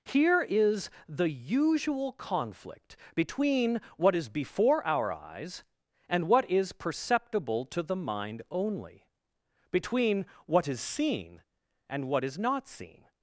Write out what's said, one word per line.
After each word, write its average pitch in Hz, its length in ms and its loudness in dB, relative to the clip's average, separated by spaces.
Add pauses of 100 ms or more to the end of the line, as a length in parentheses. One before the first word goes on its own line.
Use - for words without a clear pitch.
Here 330 360 4
is 214 480 2 (180)
the 160 220 0
usual 269 840 0
conflict - 840 -8 (180)
between 240 680 2 (160)
what 180 180 4
is 156 140 -2
before 208 560 2
our 131 260 0
eyes 82 520 -10 (440)
and 175 200 0
what 247 220 4
is 185 220 0
perceptible 151 960 -2
to 170 180 -4
the 185 140 -4
mind 107 520 -6
only; 175 600 -6 (640)
between 208 540 2 (200)
what 165 220 2
is 131 140 -4
seen 98 600 -4 (460)
and 135 180 -4
what 131 160 2
is 135 160 -6
not 254 280 -2
seen. - 420 -18 (140)